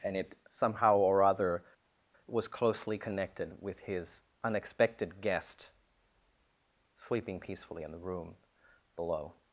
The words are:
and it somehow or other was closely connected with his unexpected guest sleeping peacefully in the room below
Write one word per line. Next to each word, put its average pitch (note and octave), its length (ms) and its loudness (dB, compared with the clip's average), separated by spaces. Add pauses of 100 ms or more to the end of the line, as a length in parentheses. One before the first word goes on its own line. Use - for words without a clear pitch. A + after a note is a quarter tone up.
and G2 140 -2
it - 180 -4 (140)
somehow A2 480 4
or G2 260 6
other F#2 400 4 (640)
was A2+ 220 -2
closely G#2+ 500 0
connected G2 640 -4
with F#2+ 200 -8
his F2+ 420 -6 (220)
unexpected G#2+ 760 0
guest F#2+ 500 -2 (1300)
sleeping G#2 440 -4
peacefully E2 440 -10
in D#2 120 -10
the E2+ 60 -12
room F2 360 -8 (640)
below E2 380 -4 (180)